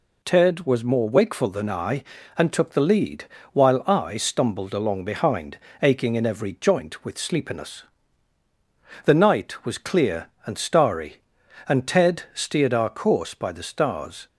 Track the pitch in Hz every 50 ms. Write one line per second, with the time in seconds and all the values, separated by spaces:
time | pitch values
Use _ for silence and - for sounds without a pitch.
0 | _ _ _ _ _ - - 180 175 185 175 175 175 139 127 117 117 120 131 127
1 | 113 107 117 180 233 226 - - 135 101 90 104 104 107 98 87 85 98 131 147
2 | - - - - - - - - 170 165 - - 160 - - 143 139 170 214 208
3 | 135 71 73 - - _ - - - - _ 139 135 131 131 123 - - 202 180
4 | - 80 104 110 - - - - 135 117 95 92 95 95 104 101 107 107 101 95
5 | 87 101 101 - - 156 120 90 78 73 - - - - - _ - 143 127 -
6 | - 120 117 117 113 117 104 101 113 101 92 _ - 202 185 131 78 78 - -
7 | _ 110 - - - - 175 156 - - 92 76 71 - - - - _ _ _
8 | _ _ _ _ _ _ _ _ _ _ _ _ _ _ _ _ _ _ - -
9 | - - 147 160 202 214 170 110 92 - - - - 123 - - _ - - 180
10 | 143 104 82 82 - _ _ _ _ - 107 - - - - 170 147 117 90 80
11 | 78 73 - _ _ _ _ _ _ _ - - - - 147 131 131 - - 185
12 | 175 175 180 - - - _ - - - - 151 143 127 123 117 113 104 - -
13 | - 220 175 98 82 - - _ - 95 82 82 87 - - - 156 131 95 78
14 | 69 - - - - _ _